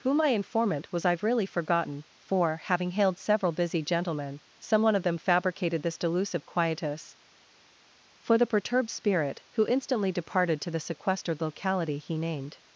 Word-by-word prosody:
Who 270 +2 +2
my 310 -1 +4
informant 205 - 0
was 175 -1 -3
I've 175 -1 +3
really 225 -1 +2
forgotten; 170 -5 -1
for, 170 -4 0
having 180 0 0
hailed 190 -1 +2
several 210 -4 +2
busy 170 0 -1
gentlemen, 150 -4 -2 0.2
some 215 -2 +2
one 220 -1 +5
of 195 - +1
them 170 -2 0
fabricated 175 -2 +1
this 170 -1 -2
delusive 175 -1 -1
quietus 160 -3 -2 1.0
for 230 - +4
the 240 +1 +4
perturbed 230 +2 +1
spirit, 175 -12 -1
who 220 -2 +3
instantly 245 -6 +1
departed 175 -2 0
to 175 - -4
the 165 - -2
sequestered 170 0 -3
locality 165 -1 -2
he 160 +2 -5
named. 155 -3 -5
175 Hz, 160 wpm, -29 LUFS, 165-200 Hz, 1.0 s, one